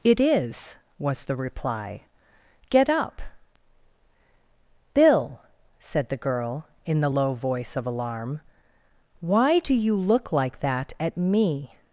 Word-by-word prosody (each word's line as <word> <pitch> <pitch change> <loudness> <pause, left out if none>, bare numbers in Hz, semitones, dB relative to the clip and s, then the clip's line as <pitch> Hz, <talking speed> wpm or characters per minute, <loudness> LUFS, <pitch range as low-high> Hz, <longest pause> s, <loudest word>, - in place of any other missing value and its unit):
'It 235 +1 +6
is,' 255 - +1 0.2
was 140 -2 -3
the 135 - -3
reply. 115 -5 -6 0.7
'Get 265 +2 +6
up.'... 315 +1 0 1.7
'Bill,' 310 +2 +5 0.4
said 145 -7 -3
the 135 - -3
girl, 125 +2 -4 0.2
in 155 -2 +1
the 145 - +2
low 135 -1 +1
voice 125 -1 -4
of 130 -2 -4
alarm, 120 +3 -5 0.8
'why 235 - +4
do 280 -6 +1
you 220 -3 +2
look 215 +5 +1
like 135 -5 -1
that 130 -1 -2
at 165 +1 -3
me?' 180 - +1
140 Hz, 125 wpm, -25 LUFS, -, 1.7 s, It